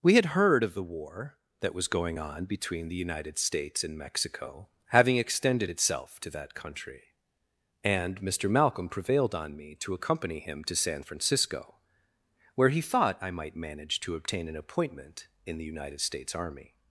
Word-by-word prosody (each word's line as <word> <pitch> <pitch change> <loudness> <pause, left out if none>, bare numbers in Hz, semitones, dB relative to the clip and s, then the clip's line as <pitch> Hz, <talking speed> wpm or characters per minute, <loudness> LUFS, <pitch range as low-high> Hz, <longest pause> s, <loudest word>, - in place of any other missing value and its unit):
We 180 +4 +9
had 185 -8 +6
heard 200 - +7
of 105 -6 -1
the 95 - -5
war 80 -3 -10 0.2
that - - -2
was 90 -1 0
going 85 -2 -1
on 80 +3 -7
between 90 -4 -5
the 90 +2 -4
United 75 -3 -7
States 75 - +1
and 75 - -8
Mexico 70 -2 -4 0.2
having 125 +1 +8
extended 120 -4 +2
itself 85 - +1
to - - -8
that - - -10
country, - - -11 0.8
and 95 -1 +1
Mister 95 +1 0
Malcolm 110 - +4
prevailed 125 +6 +1
on 75 -2 -6
me 75 0 -15
to 95 - -6
accompany 95 - -2
him 75 0 -10
to - - -3
San - - +2
Francisco, - - +1 0.8
where 130 +1 +7
he 160 +5 +2
thought 245 +10 +2
I 95 -1 -5
might 80 -3 -9
manage 75 -1 -4
to 85 - -5
obtain 80 +1 -4
an 80 - -9
appointment 75 - -5 0.2
in 80 - -7
the 80 - -8
United 70 -2 -9
States - - -2
army. 85 -5 -9
85 Hz, 175 wpm, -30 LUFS, 80-110 Hz, 0.8 s, We